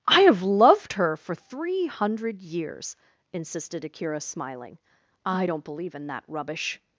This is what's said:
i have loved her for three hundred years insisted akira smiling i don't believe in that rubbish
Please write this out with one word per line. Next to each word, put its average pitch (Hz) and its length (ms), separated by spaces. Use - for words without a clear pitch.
i - 140
have 320 200
loved 208 520
her 170 220
for 170 200
three 339 520
hundred 214 540
years 165 540
insisted 160 520
akira 156 340
smiling 131 580
i 190 200
don't 160 200
believe 160 320
in 147 120
that 135 200
rubbish 151 520